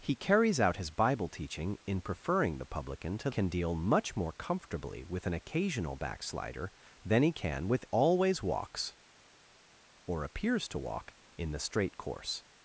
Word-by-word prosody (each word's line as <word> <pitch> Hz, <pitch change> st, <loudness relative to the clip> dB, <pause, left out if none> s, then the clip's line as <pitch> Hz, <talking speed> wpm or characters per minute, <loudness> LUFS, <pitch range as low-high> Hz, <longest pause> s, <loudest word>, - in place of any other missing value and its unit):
He 140 Hz, -, +1 dB
carries 210 Hz, -, +5 dB
out -, -, +5 dB
his 90 Hz, -5 st, -4 dB
Bible 80 Hz, -, +3 dB
teaching 95 Hz, +6 st, -5 dB
in 100 Hz, -2 st, -1 dB
preferring 80 Hz, -3 st, +1 dB
the 65 Hz, -, -8 dB
publican 80 Hz, +9 st, -6 dB
to 140 Hz, -, -1 dB
can 105 Hz, -6 st, +1 dB
deal 85 Hz, -1 st, 0 dB
much 85 Hz, +8 st, +2 dB
more 85 Hz, -5 st, -1 dB
comfortably 85 Hz, -, -5 dB
with 90 Hz, +2 st, -6 dB
an 90 Hz, -, 0 dB
occasional 120 Hz, -, -1 dB
backslider -, -, -5 dB, 0.4 s
than 115 Hz, +5 st, +6 dB
he 160 Hz, -, +6 dB
can 85 Hz, -, -3 dB
with 125 Hz, +1 st, +2 dB
always 185 Hz, -2 st, +5 dB
walks, 90 Hz, -1 st, -2 dB, 1.1 s
or 85 Hz, -4 st, -2 dB
appears 215 Hz, -, 0 dB
to -, -, -5 dB
walk, 65 Hz, -, -7 dB, 0.2 s
in 85 Hz, -2 st, -4 dB
the 75 Hz, -, -4 dB
straight -, -, -1 dB
course. -, -, -4 dB
90 Hz, 160 wpm, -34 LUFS, -, 1.1 s, than